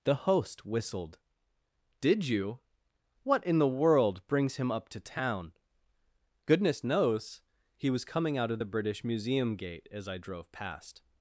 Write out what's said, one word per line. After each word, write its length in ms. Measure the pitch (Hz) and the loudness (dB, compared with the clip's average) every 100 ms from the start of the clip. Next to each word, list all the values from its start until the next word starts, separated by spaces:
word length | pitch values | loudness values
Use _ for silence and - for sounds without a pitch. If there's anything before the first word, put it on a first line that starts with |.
The 120 | - | 2
host 500 | 139 - 190 - - | 2 4 2 2 -10
whistled. 540 | 104 113 - 95 82 80 _ _ _ _ _ _ _ _ | -4 -4 -2 -6 -8 -12 _ _ _ _ _ _ _ _
'Did 280 | 135 214 147 | 2 2 2
you? 320 | 107 98 123 _ _ _ _ _ _ | -2 -2 -8 _ _ _ _ _ _
What 220 | 262 277 | -2 0
in 140 | 180 165 | 2 4
the 80 | 139 | 4
world 580 | 131 160 147 110 92 _ | 4 4 6 4 0 _
brings 280 | 143 139 | 0 0
him 160 | - 127 | -2 -2
up 180 | 113 - | -2 -6
to 100 | 110 | -14
town?' 540 | - - 131 101 85 _ _ _ _ _ _ _ _ _ | -10 -4 -2 -4 -8 _ _ _ _ _ _ _ _ _
'Goodness 380 | - 165 196 135 | 2 4 4 0
knows; 580 | 120 165 147 110 - - _ _ _ | 0 2 2 2 -4 -18 _ _ _
he 140 | _ 139 | _ 0
was 160 | 127 | 0
coming 320 | - 160 165 139 | -2 -2 0 0
out 140 | 117 | -2
of 100 | 113 | -2
the 60 | |
British 380 | 107 110 107 104 | -2 -2 -2 -4
Museum 540 | 120 113 110 135 123 101 | -4 -4 0 0 0 -2
gate 320 | 92 85 - | -6 -10 -12
as 160 | 104 98 | -10 -8
I 100 | 92 | -10
drove 320 | 87 87 - | -8 -12 -12
past.' 520 | - 98 76 - - _ _ | -10 -10 -10 -14 -20 _ _